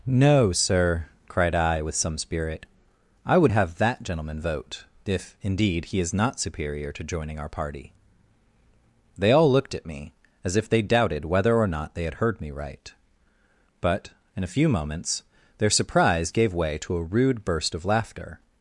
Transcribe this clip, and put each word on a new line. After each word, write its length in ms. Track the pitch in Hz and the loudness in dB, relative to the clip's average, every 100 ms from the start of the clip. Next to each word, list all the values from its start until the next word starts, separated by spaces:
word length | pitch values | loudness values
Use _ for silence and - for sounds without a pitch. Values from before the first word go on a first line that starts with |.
"No, 460 | - 127 143 143 107 | 2 4 6 6 4
Sir," 580 | 87 - 92 87 82 80 _ _ | 2 2 4 4 0 -4 _ _
cried 260 | - 85 | 0 2
I, 300 | 85 82 80 | 2 0 0
with 100 | 78 | -2
some 240 | - 87 78 | -4 -4 -6
spirit, 480 | - 82 80 80 - _ _ _ _ _ | -6 -4 -4 -8 -14 _ _ _ _ _
"I 140 | - 170 | 2 4
would 140 | 143 | 6
have 300 | 107 90 - | 4 0 0
that 260 | 110 131 | -2 0
gentleman 360 | - 80 76 78 | -8 -6 -6 -4
vote, 460 | 82 76 - - - _ - | -4 -4 -8 -18 -20 _ -4
if, 280 | 92 - _ | -4 -6 _
indeed, 440 | 104 95 107 85 | -4 2 2 2
he 140 | - 98 | -2 -2
is 140 | 85 | 0
not 260 | 95 120 - | 0 -2 -2
superior 520 | - 76 73 73 73 | -8 -6 -8 -6 -8
to 120 | - | -10
joining 360 | 78 85 76 78 | -8 -6 -6 -8
our 100 | 76 | -10
party." 440 | - 76 71 62 _ _ _ _ _ _ _ _ _ _ _ _ - | -8 -8 -8 -16 _ _ _ _ _ _ _ _ _ _ _ _ 0
They 140 | 98 | 4
all 200 | 143 160 | 6 6
looked 220 | 131 - | 4 0
at 140 | - 82 | -10 -10
me, 260 | 71 78 _ _ _ | -12 -14 _ _ _
as 120 | 95 | -2
if 140 | 98 - | -2 2
they 140 | 113 | 0
doubted 420 | 101 117 107 78 | 2 2 2 -2
whether 320 | 78 92 110 117 | 0 2 4 4
or 100 | 107 | 2
not 280 | 78 76 | -2 -6
they 80 | - | -6
had 120 | 82 | -6
heard 240 | - 117 - | -2 -2 -2
me 120 | 73 | -10
right: 420 | 71 71 - - _ _ _ _ _ _ _ _ _ | -10 -12 -12 -20 _ _ _ _ _ _ _ _ _
but, 300 | 90 95 - _ _ | -2 -2 -6 _ _
in 80 | - | -8
a 100 | 90 | -4
few 160 | 131 160 | 0 2
moments, 540 | 101 76 80 - - _ _ _ _ | 2 -2 -6 -6 -8 _ _ _ _
their 140 | 107 | 0
surprise 580 | - 107 175 147 85 82 | 2 2 2 4 2 0
gave 240 | - 113 | 2 2
way 240 | 87 78 76 | 2 -2 -2
to 180 | - | -4
a 100 | 87 | -4
rude 380 | 82 104 135 120 | 0 2 2 0
burst 300 | 101 82 - | -2 -2 -4
of 100 | 85 | -4
laughter. 560 | 92 107 104 - 82 - _ _ | 0 0 -2 -14 -16 -18 _ _